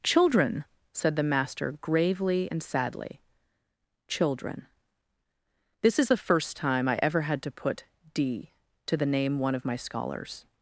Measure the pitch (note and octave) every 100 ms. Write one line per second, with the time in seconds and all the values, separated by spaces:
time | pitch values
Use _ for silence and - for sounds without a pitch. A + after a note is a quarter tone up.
0 | - E4 F4+ A#3+ C3+ - - _ _ -
1 | D#3+ D3+ D3 C#3 C#3+ - C#3+ D3 - D#3+
2 | F3 F#3 F#3+ F#3 F#3 E3 - C3+ B2+ -
3 | - - _ _ _ _ _ _ _ _
4 | _ - D#3 B2+ - - - _ _ _
5 | _ _ _ _ _ _ _ _ A3+ C4
6 | C4 F3+ - E3 - - C#3+ C3 B2+ B2
7 | D3+ E3 D3+ C#3 C#3+ - C#3 - - _
8 | - - C3+ A#2 - _ _ _ - D3+
9 | C#3+ C#3 C#3 C#3+ C3 C3 B2+ A#2+ - A#2
10 | F2+ C#2 - - _ _